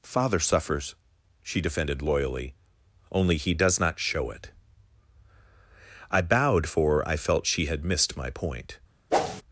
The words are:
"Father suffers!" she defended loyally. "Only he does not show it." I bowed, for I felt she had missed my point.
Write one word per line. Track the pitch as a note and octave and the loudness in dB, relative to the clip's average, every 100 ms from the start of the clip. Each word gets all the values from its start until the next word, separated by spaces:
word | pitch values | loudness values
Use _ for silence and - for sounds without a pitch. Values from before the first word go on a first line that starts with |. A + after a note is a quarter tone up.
"Father | - B2+ B2+ F#2+ | -2 -2 2 0
suffers!" | - E2 - D2 - - _ _ _ _ | 2 2 0 -4 -4 -14 _ _ _ _
she | - - | -6 -2
defended | D#2+ E2+ D2 C#2 | -2 -2 -2 -2
loyally. | D2 C#2+ C2 B1+ B1+ - _ _ _ _ _ | 0 0 0 -4 -10 -14 _ _ _ _ _
"Only | F#2+ F2+ E2 | 0 2 2
he | F#2 | 0
does | E2 F#2 - | 2 2 4
not | E2+ D#2 | 0 0
show | - - A#1+ | -4 -2 -4
it." | G#1 - - _ - - _ _ - - - - - - - - - - | -8 -16 -20 _ -20 -20 _ _ -20 -20 -20 -20 -20 -20 -20 -20 -20 0
I | F#2+ | 0
bowed, | E2+ A#2+ C#3+ F#2+ | 4 4 4 2
for | E2 - D2+ D2+ - | 2 2 4 2 2
I | D#2 | -2
felt | - D#2+ | 2 0
she | - - E2+ | 0 -2 -2
had | D#2+ | -2
missed | E2 F2+ - - | -2 0 0 -2
my | B1+ | -8
point. | - E2+ A#1+ - - - _ _ D#3 - - - | -6 -6 -6 -12 -18 -20 _ _ 0 0 -8 -14